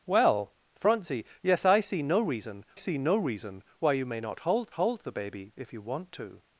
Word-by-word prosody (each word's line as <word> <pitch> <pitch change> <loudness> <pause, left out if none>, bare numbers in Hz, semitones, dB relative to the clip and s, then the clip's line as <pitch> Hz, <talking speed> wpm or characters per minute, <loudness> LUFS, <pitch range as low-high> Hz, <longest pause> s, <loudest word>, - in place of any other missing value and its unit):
"Well, 105 -1 +4 0.3
Phronsie 175 - +1 0.2
yes 185 -1 +3
I 190 +2 +8
see 200 -5 -2
no 165 +9 +3
reason 110 - -4
see 175 -6 -4
no 160 +10 +3
reason 105 - -5 0.2
why 150 -3 +4
you 135 -1 -1
may 115 -2 -5
not 110 -1 -7
hold 220 +7 0
hold 230 -1 0
the - - -7
baby 100 0 -8
if 130 -3 -12
you 115 - -10
want 135 - -7
to." - - -11
140 Hz, 200 wpm, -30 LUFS, 110-185 Hz, 0.3 s, I